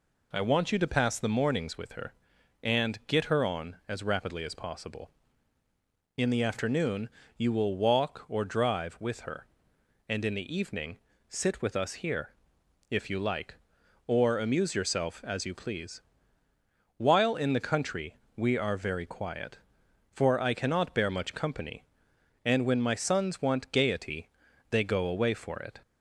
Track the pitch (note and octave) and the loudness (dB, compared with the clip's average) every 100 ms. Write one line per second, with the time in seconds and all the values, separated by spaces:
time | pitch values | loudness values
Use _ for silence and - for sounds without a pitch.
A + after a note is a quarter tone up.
0 | _ _ _ G2 G#2 D3+ E3+ G#3 E3+ D3 | _ _ _ -2 2 2 2 0 2 4
1 | A#2 - A2+ A2+ C#3+ A2+ D#2+ - F2 - | 2 2 0 2 2 0 -4 -10 -10 -10
2 | - _ _ _ _ _ A2+ A#2 A#2 G#2+ | -12 _ _ _ _ _ 0 2 0 -4
3 | - D3 - D3+ A2 E2+ E2 - - G2+ | 0 0 2 2 2 0 -6 -12 -10 -6
4 | G#2 G2 F2+ E2+ D#2+ - F2+ D#2+ - - | 0 0 0 -6 -8 -8 -8 -8 -12 -14
5 | - _ _ _ _ _ _ _ _ _ | -16 _ _ _ _ _ _ _ _ _
6 | _ - B2 A#2+ A2+ - A2+ D3 D3 G2 | _ -2 2 2 0 0 0 2 0 -2
7 | A2+ - - _ A#2+ A2+ G#2 F#2+ G#2+ B2 | -6 -12 -20 _ 2 2 2 2 4 4
8 | C3+ - - G#2+ G2+ A2 B2 G2 E2+ - | 2 -6 -4 -4 -2 2 2 0 -4 -6
9 | A2+ A#2 - D#2+ - _ _ _ _ _ | -8 -6 -10 -12 -14 _ _ _ _ _
10 | - G#2+ G#2+ G2+ F#2 F3 - F#2+ D#2 - | -6 -2 0 -2 -4 -4 -4 -6 -8 -10
11 | _ _ _ - F#3+ - - G2 F#2 - | _ _ _ -2 -2 0 -2 -2 -4 -4
12 | E3+ G2 - _ _ _ _ _ _ G#2+ | -4 -4 -6 _ _ _ _ _ _ -4
13 | - F#2+ G2+ E2+ - - _ _ _ _ | -2 -2 -2 -4 -8 -18 _ _ _ _
14 | - A#2+ A#2+ A2+ A2 C#3+ F#3+ G2+ F2+ F#2+ | 0 4 4 2 2 0 0 0 0 -2
15 | E2+ - D3 G2 F#2 F2+ - F#2 E2 - | -2 -6 -6 -4 -4 -6 -6 -8 -8 -14
16 | _ _ _ _ _ _ _ _ _ _ | _ _ _ _ _ _ _ _ _ _
17 | A#2+ F3+ A3+ A3 C#3 B2+ - D3+ C#3 F2 | 4 6 4 2 0 0 0 -2 -2 -6
18 | D2+ - _ - A#2+ B2 G#2 G2+ G2 F2+ | -8 -12 _ -2 0 2 0 -2 -2 -4
19 | E2+ - F#2 E2 - - _ _ _ _ | -6 -8 -8 -6 -12 -14 _ _ _ _
20 | _ - C3+ B2+ B2+ A#2 C3 E3+ F3+ - | _ 2 4 4 2 0 0 0 2 2
21 | G2+ F#2 - - D#3 C#3 D#2 - _ _ | 2 0 -4 -4 -4 -4 -8 -10 _ _
22 | _ _ _ _ A#2+ B2+ B2 B2 A#2+ A2+ | _ _ _ _ 2 4 4 2 2 0
23 | - F#3+ F#3+ - C3+ C3 - C3 C3+ F2+ | 0 0 0 -2 0 0 2 2 4 0
24 | - D#2 - _ _ _ _ A2+ G2+ G2 | -4 -10 -10 _ _ _ _ 0 2 2
25 | F2+ F#2 A#2 G#2+ - D#2+ - - _ _ | 2 2 0 0 -6 -10 -10 -14 _ _